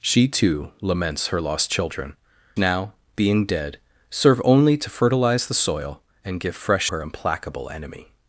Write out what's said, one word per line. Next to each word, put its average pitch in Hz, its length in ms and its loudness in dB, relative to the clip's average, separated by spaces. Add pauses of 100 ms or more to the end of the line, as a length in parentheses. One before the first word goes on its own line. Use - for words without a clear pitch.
She, 123 260 4
too, 80 420 0 (120)
laments 87 460 -2
her 90 120 -2
lost 76 320 -4
children, 76 420 -4 (460)
now, 95 340 0 (240)
being 104 300 2
dead, 76 320 -4 (320)
serve 131 340 4
only 143 320 6
to - 140 -8
fertilize 123 560 0
the - 80 -6
soil 76 460 -4 (240)
and 92 140 -6
give 87 160 -4
fresh - 360 0
her 80 140 -4
implacable 76 720 -6
enemy. 76 400 -14 (180)